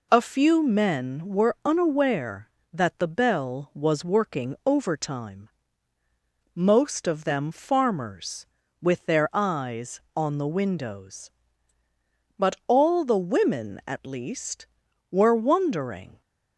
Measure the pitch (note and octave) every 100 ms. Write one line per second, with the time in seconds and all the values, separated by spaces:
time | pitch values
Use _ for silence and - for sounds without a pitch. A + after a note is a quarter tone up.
0 | _ A#3 - C4 D4 E4 D4+ G#3 G#3 C#3+
1 | B2+ C3+ F3+ F#3+ A3 - C#4+ E4 F4 C#4+
2 | C#4 G3 A#2+ G2 - _ _ E3 F3 _
3 | E3+ E3+ B3 F3 C3 C3 C#3+ - D3+ D3+
4 | F3 G#3 G#3+ D3 B2 C3+ - C#4+ G3+ D#3+
5 | - B2+ A2 G2 G#2+ _ _ _ _ _
6 | _ _ _ _ _ F3 F#3 A3 D4 -
7 | F3+ D#3 D#3 C#3+ D3+ - - C4 C4 F3
8 | A2+ F#2+ - - - _ _ _ E3+ F3
9 | - D#3 D3+ G#3 G3+ D#3 B2+ A2+ A#2+ -
10 | _ - D#3 D3 D3 F3 G3+ F3+ B2 G2
11 | F#2+ - - _ _ _ _ _ _ _
12 | _ _ _ - F#3+ - - B3 D#4 F4
13 | C4+ G#3 F3 D4 F#4+ C#3 G#2+ G2 - C3
14 | C3+ C3+ B2 B3 - - - _ _ _
15 | _ F3+ A3 A#3 A3+ F4+ F4+ F3 B2+ F#2+
16 | F#2 E2+ _ _ _